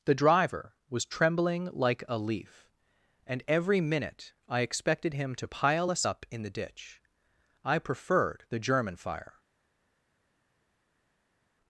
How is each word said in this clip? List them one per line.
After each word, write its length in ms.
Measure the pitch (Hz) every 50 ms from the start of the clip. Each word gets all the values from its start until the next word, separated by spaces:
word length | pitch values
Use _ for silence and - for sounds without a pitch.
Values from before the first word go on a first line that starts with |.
| _
The 100 | - 143
driver 580 | 139 143 151 165 185 175 - - 78 - - _ _ _ _
was 160 | 123 117 -
trembling 640 | _ - - 165 160 170 170 175 175 170 175 180 180
like 320 | - - 131 123 123 - -
a 100 | - 120
leaf, 540 | 110 104 107 110 92 - - - - _ _ _ _ _ _ _ _ _ _ _ _ _
and 160 | - 127 127 -
every 320 | - 151 170 170 190 208 190
minute 520 | 165 147 160 151 113 82 - - - - _ _ _ -
I 120 | 123 120
expected 520 | 123 - - - - 160 156 - - 160 143
him 220 | 139 143 131 123
to 120 | - 117
pile 460 | - - - - 139 151 165 180 180
us 160 | 180 -
up 240 | - 104 95 _ - _
in 100 | - 117
the 80 | 107 101
ditch. 500 | 101 113 92 - _ - - - - _ _ _ _ _ _ _ _ _ _ _ _ _ _
I 140 | 127 147 160
preferred 680 | - - 131 - - - 185 175 113 80 78 - - _
the 80 | 120 117
German 380 | 107 120 131 131 117 98 90
fire. 380 | - - 92 80 - - - - _ _ _ _ _ _ _ _ _ _ _ _ _ _ _ _ _ _ _ _ _ _ _ _ _ _ _ _ _ _ _ _ _ _ _ _ _ _ _ _ _ _ _ _ _ _